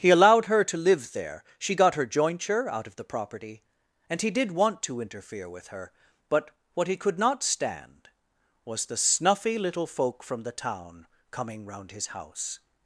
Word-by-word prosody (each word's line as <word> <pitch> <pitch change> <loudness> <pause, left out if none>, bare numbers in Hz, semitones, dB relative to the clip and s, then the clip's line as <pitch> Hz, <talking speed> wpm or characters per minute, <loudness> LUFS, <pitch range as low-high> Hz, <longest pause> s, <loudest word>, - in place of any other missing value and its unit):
He 180 - +6
allowed 205 +6 +9
her 215 0 +4
to 185 -2 -3
live 185 +3 +3
there, - - -9 0.2
she 195 - -1
got 185 -2 +6
her 145 -4 -2
jointure 170 - 0
out 110 0 -6
of 100 - -19
the - - -12
property, 110 +1 -9 0.5
and 170 0 -3
he 220 +1 0
did 255 -3 0
want 200 +2 +1
to 125 -3 -4
interfere 100 -3 -11
with 90 +1 -15
her, 95 -3 -13 0.4
but 150 0 +1 0.2
what 175 0 -1
he 190 0 -1
could 200 -1 -2
not 255 +5 +2
stand - - -3 0.6
was - - -4
the - - -9
snuffy 200 +6 +4
little 175 -3 -3
folk 125 -5 -3
from 125 -3 -7
the 120 - -8
town 85 -7 -9 0.2
coming 110 -4 -9
round 100 -2 -14
his 105 0 -5
house. - - -8
165 Hz, 185 wpm, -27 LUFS, -, 0.6 s, allowed